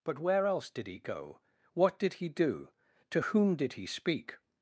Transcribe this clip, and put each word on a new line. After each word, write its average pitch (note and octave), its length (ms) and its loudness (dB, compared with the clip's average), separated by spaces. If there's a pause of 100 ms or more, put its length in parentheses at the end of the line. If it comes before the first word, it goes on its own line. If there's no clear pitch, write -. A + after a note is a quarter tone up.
But D3 140 -4
where F#3+ 300 2
else F3+ 240 -2
did G#2+ 160 -8
he F#2 100 -10
go? D2 440 -10 (320)
What F3+ 260 4
did F#3+ 140 0
he E3+ 160 -6
do? C3+ 400 0 (400)
To E3+ 100 0
whom G3+ 380 4
did C3+ 160 -2
he F#2+ 140 -10
speak? - 500 -4 (260)